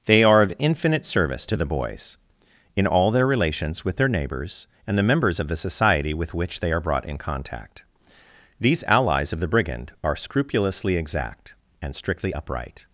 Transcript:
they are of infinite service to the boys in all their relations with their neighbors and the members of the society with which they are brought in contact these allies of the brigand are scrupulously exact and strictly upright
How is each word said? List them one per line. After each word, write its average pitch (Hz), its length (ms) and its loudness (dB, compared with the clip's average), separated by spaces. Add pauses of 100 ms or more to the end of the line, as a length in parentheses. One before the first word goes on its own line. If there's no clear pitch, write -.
they 110 180 6
are 107 180 8
of 98 160 2
infinite 156 480 0
service 69 400 0
to - 100 -2
the 76 100 0
boys 64 520 -6 (580)
in 98 120 2
all 92 240 4
their 127 160 2
relations 82 580 -2
with 92 120 -2
their 135 100 2
neighbors 71 580 -4 (220)
and 101 100 0
the 98 60 4
members 120 360 2
of 82 80 -4
the 80 80 -2
society 78 580 0
with 80 200 -4
which 85 260 -4
they 85 120 -2
are 82 80 0
brought 78 260 -2
in 71 120 -8
contact 65 680 -10 (760)
these 147 260 2
allies 95 460 2
of 82 80 -6
the 85 80 -2
brigand 73 440 -2 (120)
are 73 120 0
scrupulously 104 800 -2
exact 76 580 -6 (280)
and 69 140 -8
strictly 98 380 -4
upright 65 640 -10